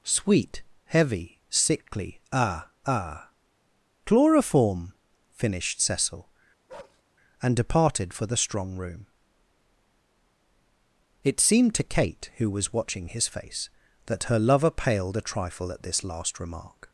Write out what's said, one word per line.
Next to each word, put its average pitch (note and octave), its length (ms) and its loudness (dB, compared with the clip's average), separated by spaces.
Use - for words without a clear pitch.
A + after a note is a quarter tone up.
Sweet! - 600 0
heavy! B2 640 0
sickly, - 720 -2
ah! G#2 400 -2
ah! F#2+ 420 -4
Chloroform!" D3 880 4
finished - 500 -4
Cecil, - 500 -2
and B2+ 120 2
departed C3+ 600 2
for A2+ 100 -4
the A2 120 -2
strong F#2+ 400 -4
room. F#2 300 -10
It - 180 0
seemed A3+ 340 4
to - 80 0
Kate, - 540 -2
who A2 120 0
was G2+ 240 -4
watching G2 360 -4
his - 200 -4
face, - 400 -10
that - 180 -6
her A#2 140 2
lover C#3 320 4
paled G2 460 -2
a G#2 60 -2
trifle F2+ 480 -6
at - 120 -12
this F2+ 200 -4
last E2+ 360 -8
remark. E2+ 380 -12